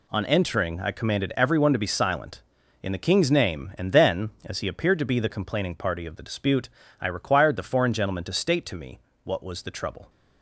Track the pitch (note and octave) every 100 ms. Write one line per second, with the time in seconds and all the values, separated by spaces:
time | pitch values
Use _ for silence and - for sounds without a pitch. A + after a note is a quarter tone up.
0 | _ G#2+ G#2 D#3+ F3+ G#2+ E2+ E2 G2 G2
1 | A2 G#2 F#2+ - B2+ D#3+ D3 B2 G2+ -
2 | G2 E2 G#1 - _ _ _ _ F#2+ F#2+
3 | - G3 C#3 C#3+ G#2 D2+ D#2+ - F#2 C#3
4 | D3 F2 G#2+ - - F#2+ G2 - E3 F#3
5 | C3 A#2+ G#2 - F2+ A2 F#2 E2+ F#2+ F2
6 | E2 D#2 D2+ - C#3 C3+ A#2 _ - _
7 | F#2 F2 - C#3 D3+ A#2 - B2+ B2 A2
8 | G2 F2+ E2+ F#2 - F3 - F2+ C2 -
9 | _ _ - F#2 F#2 F2 - - E2+ -
10 | - _ _ _